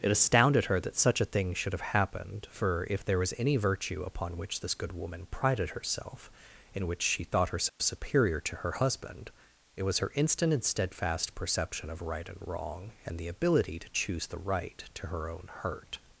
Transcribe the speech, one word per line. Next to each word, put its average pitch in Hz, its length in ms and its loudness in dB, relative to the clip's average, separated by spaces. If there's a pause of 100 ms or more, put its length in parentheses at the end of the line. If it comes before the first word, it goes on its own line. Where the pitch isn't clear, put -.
It 104 100 2
astounded 120 540 6
her 95 140 2
that - 180 -2
such - 240 6
a 107 40 4
thing 95 280 0
should 95 200 -2
have - 180 -6
happened, 95 580 -2
for 90 400 0
if 98 160 -2
there 95 140 2
was 92 180 0
any 139 180 2
virtue 98 480 0
upon 87 340 -6
which 101 240 -6
this 92 120 -4
good 87 200 -6
woman 87 360 -8
prided 123 420 0
herself, - 600 -6 (420)
in 98 140 -2
which 85 160 -2
she - 200 0
thought 90 260 2
herself - 340 -2
superior 98 560 2
to - 180 -4
her 87 160 -2
husband, - 560 -2 (460)
it 95 80 -4
was 95 160 2
her - 160 0
instant 160 380 2
and 131 100 0
steadfast - 720 0
perception - 540 -2
of 80 120 -8
right 82 260 -6
and 90 140 -12
wrong, 87 520 -6 (120)
and 87 140 -6
the 85 80 -6
ability 113 500 2
to - 120 -10
choose - 380 -2
the 82 120 -8
right 92 460 -4 (100)
to - 120 -8
her 80 220 -4
own 82 200 -10 (100)
hurt. - 400 -6 (200)